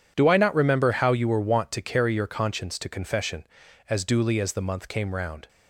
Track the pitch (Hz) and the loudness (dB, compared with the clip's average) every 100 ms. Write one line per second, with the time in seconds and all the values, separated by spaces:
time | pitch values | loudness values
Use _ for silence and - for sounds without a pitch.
0 | _ - 147 190 208 156 143 135 127 110 | _ 2 4 6 4 4 2 4 2 4
1 | 127 123 117 113 104 117 - - - 127 | 2 2 2 0 2 0 0 -8 -4 0
2 | 117 110 104 - 110 - 92 - - - | 0 0 -4 -2 -2 -2 -8 -8 -8 -8
3 | 90 110 - 80 - - - - - 107 | -4 -4 -4 -8 -14 -20 -20 -20 -6 -4
4 | 92 120 117 113 98 - 92 92 - 110 | 0 2 2 0 -2 -4 -4 -6 -6 -6
5 | 101 92 87 78 - _ | -4 -4 -6 -10 -18 _